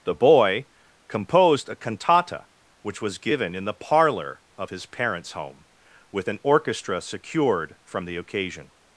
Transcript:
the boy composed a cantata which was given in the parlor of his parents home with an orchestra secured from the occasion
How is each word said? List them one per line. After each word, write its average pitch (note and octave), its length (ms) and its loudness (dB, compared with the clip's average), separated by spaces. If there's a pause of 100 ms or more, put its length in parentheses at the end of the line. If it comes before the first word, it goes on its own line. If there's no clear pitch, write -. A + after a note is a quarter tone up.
the F2+ 120 -2
boy A#2+ 520 6 (400)
composed D3+ 600 2
a - 60 -8
cantata - 720 0 (340)
which G2+ 200 -8
was G2+ 160 -6
given A2+ 380 -2
in F#2+ 100 -8
the G#2 80 -4
parlor A2+ 680 0 (140)
of F#2+ 140 -8
his F#2 160 -12
parents G#2 480 -6
home C#2+ 320 -12 (460)
with G2 180 -4
an G#2 160 -6
orchestra C3 580 0
secured G2+ 840 -2
from F#2+ 220 -8
the F2 120 -8
occasion F2 520 -8 (260)